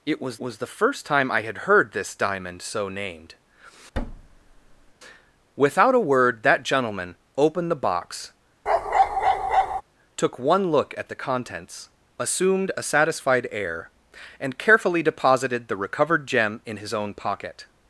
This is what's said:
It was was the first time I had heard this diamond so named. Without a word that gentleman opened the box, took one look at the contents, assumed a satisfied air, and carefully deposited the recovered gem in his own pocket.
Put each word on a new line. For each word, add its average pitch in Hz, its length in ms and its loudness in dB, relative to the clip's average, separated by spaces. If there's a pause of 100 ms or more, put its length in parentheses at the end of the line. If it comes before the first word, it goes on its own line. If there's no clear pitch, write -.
It 151 160 -2
was 127 200 -8
was 120 180 -10
the 120 80 -6
first - 400 -2
time 139 240 2
I 110 100 0
had 110 280 -10
heard 185 240 4
this - 220 -6
diamond 92 460 -4
so 101 280 -6
named. 92 460 -12 (2250)
Without 185 380 4
a 226 120 4
word 123 360 4
that 139 200 4
gentleman 104 540 -2 (220)
opened 165 320 2
the 160 60 0
box, 98 560 -4 (1900)
took - 200 -2
one 175 320 2
look 135 280 2
at 104 100 -10
the 107 80 -10
contents, 117 720 -8 (320)
assumed 190 560 0
a 120 60 -6
satisfied 139 680 0
air, 85 420 -8 (480)
and 135 180 -8
carefully 196 440 4
deposited 127 680 2
the 113 60 -2
recovered 151 500 -2
gem 113 400 0
in 110 120 -10
his 104 160 -10
own 104 200 -6
pocket. - 520 -8 (240)